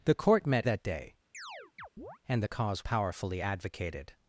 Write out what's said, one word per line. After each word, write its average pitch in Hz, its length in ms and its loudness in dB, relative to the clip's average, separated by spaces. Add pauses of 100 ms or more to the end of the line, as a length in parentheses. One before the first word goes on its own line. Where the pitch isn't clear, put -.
'The 156 100 6
court 208 320 6
met 127 180 4
that 113 200 2
day, 80 320 -4 (1120)
and 120 160 2
the 104 60 -2
cause 104 360 -2
powerfully 92 600 -2
advocated. 90 720 -6 (160)